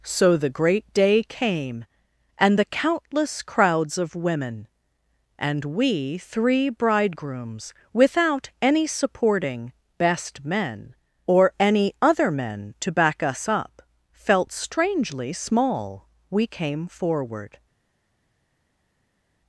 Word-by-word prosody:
So 180 -4 +4
the 150 -3 -1
great 170 - 0
day 205 +3 +5
came, 150 - -4 0.5
and 200 +1 +6
the 210 - +4
countless 305 +1 -2
crowds 165 -7 +2
of 175 -4 -4
women, 145 -11 -4 0.7
and 145 +1 -3
we 155 - -1
three 250 +8 0
bridegrooms 155 - -2 0.2
without 275 +4 +3
any 305 +5 +4
supporting 190 - -1 0.3
"best 170 -5 -1
men," 135 - -4 0.3
or 185 +1 +6
any 200 0 +3
other 325 - +4
men 105 -8 -7
to 190 - -2
back 165 -3 +2
us 135 -5 -2
up, 220 - -3 0.3
felt - - +1
strangely 280 - -2
small 200 - -2 0.2
we 210 +4 +1
came 160 -5 -6
forward. 135 - -5
180 Hz, 105 wpm, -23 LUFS, 140-225 Hz, 0.7 s, and